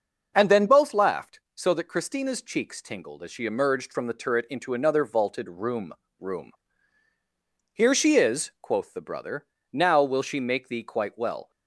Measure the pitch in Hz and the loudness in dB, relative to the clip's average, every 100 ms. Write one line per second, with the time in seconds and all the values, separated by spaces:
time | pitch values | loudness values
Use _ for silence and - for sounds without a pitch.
0 | _ _ _ - 208 202 202 285 294 202 | _ _ _ 2 6 6 8 6 6 2
1 | 196 78 - - _ - 180 170 165 175 | 2 0 -8 -20 _ -4 0 0 -2 -6
2 | - 277 269 247 - 151 107 - - 104 | -4 -6 -4 -6 -6 -6 -6 -14 -12 -12
3 | 73 73 85 - 113 113 139 131 123 - | -12 -14 -14 -8 -6 -2 0 -2 -4 -8
4 | 120 113 131 117 - 131 - 120 151 151 | -8 -8 -2 -2 -2 -12 -6 -2 0 0
5 | 123 113 101 - 101 87 113 120 87 - | 0 0 0 -4 -12 -8 -6 -6 -8 -14
6 | _ _ 92 92 62 _ _ _ _ _ | _ _ -8 -8 -10 _ _ _ _ _
7 | _ _ _ _ _ _ _ - 233 269 | _ _ _ _ _ _ _ 2 2 4
8 | 311 285 123 120 - _ - 107 - 90 | 4 4 4 0 -8 _ -4 -4 -4 -14
9 | 80 73 65 139 _ _ _ 127 180 156 | -10 -12 -10 -12 _ _ _ 0 4 4
10 | 143 131 135 147 123 127 _ 120 110 113 | 4 -2 -4 -6 -4 -4 _ -10 -6 -6
11 | 104 - 113 69 - _ | -6 -4 -6 -6 -12 _